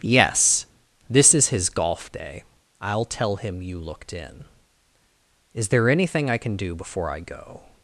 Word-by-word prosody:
"Yes, -, -, +4 dB, 0.4 s
this 140 Hz, +4 st, +8 dB
is 145 Hz, -4 st, +4 dB
his 90 Hz, -1 st, -1 dB
golf 85 Hz, -2 st, -5 dB
day. -, -, -15 dB, 0.4 s
I'll 105 Hz, +3 st, -4 dB
tell 105 Hz, -3 st, -5 dB
him 100 Hz, -3 st, -11 dB
you 90 Hz, -1 st, -12 dB
looked 80 Hz, -2 st, -15 dB
in." -, -, -16 dB, 1.1 s
"Is 115 Hz, -2 st, -5 dB
there 120 Hz, 0 st, +2 dB
anything 160 Hz, -3 st, -1 dB
I 115 Hz, -, -1 dB
can 115 Hz, -3 st, -8 dB
do 95 Hz, -3 st, -8 dB
before 80 Hz, -, -9 dB
I -, -, -9 dB
go?" -, -, -18 dB
105 Hz, 160 wpm, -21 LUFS, 90-125 Hz, 1.1 s, this